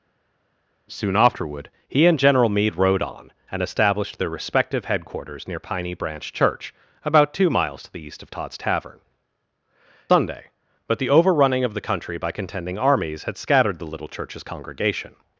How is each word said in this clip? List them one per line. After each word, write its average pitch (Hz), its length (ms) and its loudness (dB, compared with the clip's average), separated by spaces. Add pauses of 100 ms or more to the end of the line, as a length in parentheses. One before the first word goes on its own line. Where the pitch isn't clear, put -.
(880)
Soon 98 260 -2
afterward 82 540 2 (180)
he 151 200 4
and 165 120 4
General 135 300 6
Meade 104 260 0
rode 95 280 4
on, - 280 -10 (200)
and 92 120 -4
established 101 560 0
their 90 100 -2
respective 120 560 -4
headquarters 78 640 -6
near 87 120 -6
Piney 90 360 -6
Branch 78 380 -8
Church, - 400 -2 (300)
about 147 300 4
two 185 160 2
miles 78 340 0
to - 100 -20
the 85 80 -10
east 76 200 -14
of - 80 -18
Todd's 76 300 -8
tavern. 78 400 -4 (1080)
Sunday, 92 380 0 (420)
but 113 120 0
the 127 100 -2
overrunning 143 560 4
of 110 100 -2
the 104 60 -2
country 87 380 -4
by 85 120 -4
contending 92 480 -6
armies 101 460 0
had 101 120 -6
scattered 113 420 2
the 82 80 -8
little 78 220 -8
church's - 340 -10
congregation. 76 720 -6 (240)